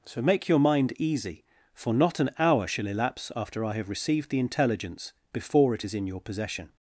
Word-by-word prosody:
So - - -8
make 190 0 +2
your 160 -4 +6
mind 140 -3 +4
easy, 130 - -3 0.3
for 115 - -3
not 165 +8 +3
an 140 -3 +2
hour 155 - +4
shall 105 - -2
elapse 115 +6 -3
after 110 -1 -5
I 110 -1 -2
have 110 -2 -5
received 150 +8 -1
the 135 - 0
intelligence 120 - -1 0.2
before 140 -5 +3
it 105 - -7
is 105 - -7
in 100 -3 -3
your 95 -1 -8
possession." 105 +2 -7
120 Hz, 200 wpm, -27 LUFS, 105-145 Hz, 0.3 s, your